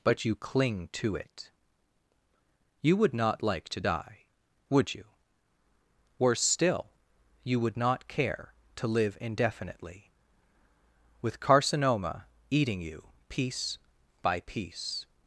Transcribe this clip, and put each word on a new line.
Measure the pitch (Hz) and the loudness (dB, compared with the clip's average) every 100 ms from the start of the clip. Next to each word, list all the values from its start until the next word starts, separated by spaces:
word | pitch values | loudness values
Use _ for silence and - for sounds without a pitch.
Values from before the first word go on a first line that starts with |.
"But | - 120 | 2 2
you | 117 | 0
cling | 104 - 135 131 101 82 | -4 -2 0 0 -2 -8
to | - 113 | -4 -4
it. | 85 - - - _ _ _ _ _ _ _ _ _ _ _ _ _ | -4 -8 -18 -20 _ _ _ _ _ _ _ _ _ _ _ _ _
You | 143 196 | 2 4
would | 208 | 2
not | 117 113 - | 2 0 0
like | 107 87 - | -2 -2 -6
to | - | -4
die, | 98 82 - - _ _ _ _ _ | -2 -2 -6 -20 _ _ _ _ _
would | 139 - | 2 2
you? | - - _ _ _ _ _ _ _ _ _ _ _ | -6 -14 _ _ _ _ _ _ _ _ _ _ _
Worse | 127 117 | 2 4
still, | - - 170 156 - _ _ _ _ _ | 2 2 2 2 -6 _ _ _ _ _
you | 123 123 | 0 2
would | 117 110 | 2 2
not | 120 127 - | 0 0 -4
care | - 123 - - _ _ - | -2 -2 -2 -10 _ _ -6
to | 117 | 0
live | 113 107 - | 2 2 -2
indefinitely | 117 110 117 - 90 - 85 98 _ _ _ _ _ _ _ _ _ _ _ _ | -8 0 0 0 -12 -10 -14 -16 _ _ _ _ _ _ _ _ _ _ _ _
with | 113 - | -6 -4
carcinoma | - 135 - 156 139 113 85 - - _ _ | 4 6 6 0 2 0 -2 -8 -14 _ _
eating | 143 135 95 | 2 2 0
you | 82 78 - _ _ | -6 -10 -18 _ _
piece | - 131 - - - _ _ _ _ | -4 -4 -4 -8 -10 _ _ _ _
by | 90 90 | -2 -2
piece." | - 117 87 - - - - _ | -4 -8 -8 -10 -10 -10 -12 _